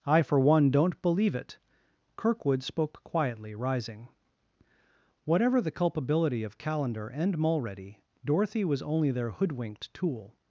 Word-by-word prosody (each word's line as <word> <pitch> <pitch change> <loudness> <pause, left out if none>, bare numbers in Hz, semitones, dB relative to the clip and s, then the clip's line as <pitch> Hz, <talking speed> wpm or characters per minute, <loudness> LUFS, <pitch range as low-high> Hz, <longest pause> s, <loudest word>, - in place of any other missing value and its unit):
"I, 155 +3 +6
for 145 0 +2
one, 145 0 +6
don't 155 +6 +3
believe 190 +4 +2
it." - - -8 0.6
Kirkwood 145 - 0
spoke 155 +2 -4
quietly, 120 -10 -3
rising. 120 -2 -4 1.2
"Whatever 240 +11 +4
the 160 - -3
culpability 155 -6 0
of 110 0 -9
Calendar 135 -9 -3
and 160 - -2
Mulready, 110 -12 -2 0.3
Dorothy 200 +7 +1
was 145 -5 0
only 150 -1 +1
their 120 -2 -3
hoodwinked 125 - -5
tool." 115 - -5
145 Hz, 130 wpm, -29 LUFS, 120-165 Hz, 1.2 s, I